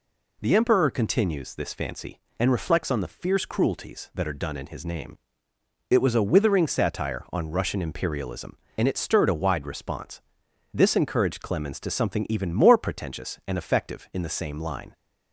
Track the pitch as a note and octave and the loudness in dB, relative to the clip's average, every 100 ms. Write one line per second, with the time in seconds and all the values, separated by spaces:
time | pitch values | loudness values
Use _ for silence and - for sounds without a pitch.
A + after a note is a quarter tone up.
0 | _ _ _ _ G#2 G3+ A#3 G3+ D3+ - | _ _ _ _ 2 4 6 4 4 2
1 | A2 - F#2+ D2+ B1+ - C#2+ - C#2+ D2 | 0 2 0 0 -6 -8 -8 -6 -8 -6
2 | - - _ - A#2+ B2 - E3+ - A#2 | -12 -14 _ 0 2 2 2 0 2 -2
3 | F#2+ _ F3+ F#3+ - - C#3+ F2 - - | -2 _ -2 0 -2 0 0 0 -10 -16
4 | - - D#2 C#2+ E2 C#2+ C2+ D2 E2+ E2+ | -10 -4 -4 -4 -4 -6 -8 -8 -6 -6
5 | B1 - _ _ _ _ _ _ _ B2+ | -8 -16 _ _ _ _ _ _ _ 4
6 | B2+ A2+ G2+ E3+ G3+ G3 E3 - F2+ - | 4 2 4 4 6 2 2 2 0 0
7 | C#2+ B1 - F2 D#2+ E2 F#2 G2+ E2 - | -4 -6 -4 -4 -2 -2 -2 -2 -4 -2
8 | F2+ D2 C2 A#1+ G1+ - _ - B2 - | -4 -2 -6 -8 -12 -16 _ 0 0 0
9 | - G#3+ C#3 D#2+ F#2+ E2+ C#2 - - C2+ | 2 4 4 2 2 2 -2 -10 -8 -8
10 | - - _ _ _ _ _ G2 F3+ G3 | -10 -18 _ _ _ _ _ 2 2 4
11 | D3 B2+ F#2 - - E2 D2 - F#2+ - | 0 2 0 -2 -6 -4 -4 -6 -6 -2
12 | A2 G#2+ - G#2+ F#2 F2 F#3+ A#3+ - - | 0 0 -2 -2 0 4 6 6 2 -6
13 | C#2 - B1 - - F#2 - B2 - - | -10 -10 -12 -12 -4 -4 0 -2 0 -12
14 | - F#2 E2 - D#2 D2 D#2+ B1+ G1+ - | -6 -4 -4 -4 -6 -4 -6 -6 -10 -20
15 | _ _ _ | _ _ _